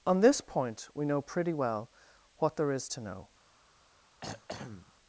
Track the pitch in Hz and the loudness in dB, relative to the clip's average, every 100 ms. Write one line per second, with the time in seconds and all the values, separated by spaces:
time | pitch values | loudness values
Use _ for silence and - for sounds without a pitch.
0 | - 185 226 285 - 160 127 110 - - | 2 6 6 6 -2 -2 -2 -6 -10 -4
1 | 147 143 - 180 175 156 123 107 113 - | 0 0 0 -2 0 0 0 0 -6 -18
2 | - - _ - 156 - 147 135 - - | -20 -20 _ -2 0 2 0 0 -4 -10
3 | 107 92 - _ _ _ _ _ _ _ | -8 -10 -14 _ _ _ _ _ _ _
4 | _ _ - - - - 131 95 90 _ | _ _ -14 -14 -14 -12 -12 -14 -18 _